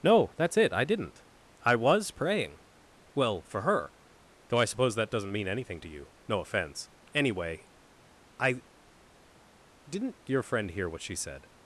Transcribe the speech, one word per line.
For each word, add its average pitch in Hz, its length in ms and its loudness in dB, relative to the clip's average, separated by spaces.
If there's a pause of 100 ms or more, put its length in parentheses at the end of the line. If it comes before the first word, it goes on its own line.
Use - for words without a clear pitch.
"No, 180 340 6
that's 170 200 0
it, 214 160 4
I 101 100 2
didn't. 151 400 -4 (400)
I 120 120 6
was 151 360 4
praying 143 480 -4 (540)
well, 113 280 0
for 98 200 -6
her, 143 320 0 (540)
though 120 100 0
I 120 80 4
suppose 123 300 0
that 110 160 -2
doesn't 101 200 -4
mean 104 160 -2
anything 95 340 -6
to 85 80 -14
you, 71 220 -16 (160)
no 107 120 2
offense, 82 500 -4 (240)
anyway 92 540 -2 (720)
I" 127 220 0 (1300)
"Didn't 202 380 -6
your 131 180 0
friend 104 280 -4
hear 90 180 -4
what 80 120 -10
she - 140 -8
said?" 69 320 -10 (180)